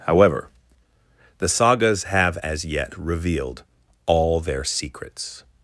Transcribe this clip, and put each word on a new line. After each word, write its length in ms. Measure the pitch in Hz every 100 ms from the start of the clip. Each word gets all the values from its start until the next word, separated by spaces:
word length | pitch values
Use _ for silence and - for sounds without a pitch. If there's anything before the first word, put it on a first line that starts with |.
However, 440 | - 85 98 69 - _ _ _ _ _ _ _ _ _
the 120 | 92
Sagas 560 | - 117 123 113 101
have 320 | - 95 90 82
as 220 | 78 78 82
yet 300 | 73 67 -
revealed 640 | 80 85 87 78 65 67 _ _ _ _ -
all 340 | 82 80 82
their 240 | 80 67
secrets. 800 | 73 - 71 - - - - - _ _